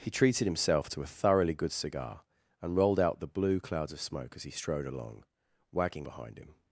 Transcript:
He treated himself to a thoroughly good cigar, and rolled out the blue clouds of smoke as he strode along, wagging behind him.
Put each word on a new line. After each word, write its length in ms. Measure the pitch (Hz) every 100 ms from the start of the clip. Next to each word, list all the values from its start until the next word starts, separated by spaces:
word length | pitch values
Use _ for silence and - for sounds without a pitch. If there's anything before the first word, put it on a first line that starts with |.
He 80 | -
treated 360 | - 131 120
himself 440 | 104 82 - 78 -
to 140 | -
a 20 |
thoroughly 480 | 71 - 104 98 85
good 180 | 78 82
cigar, 500 | - 80 73 60 - _ _ _ _
and 160 | 87
rolled 240 | 90 101 95
out 200 | 87 -
the 80 | 76
blue 320 | - 98 95
clouds 340 | - 80 76
of 80 | 76
smoke 340 | - 73 62
as 60 | -
he 80 | 71
strode 380 | - - 73 67
along, 380 | 65 57 53 - _ _ _ _
wagging 340 | 87 87 78
behind 360 | 71 - 57 53
him. 160 | 71 76 _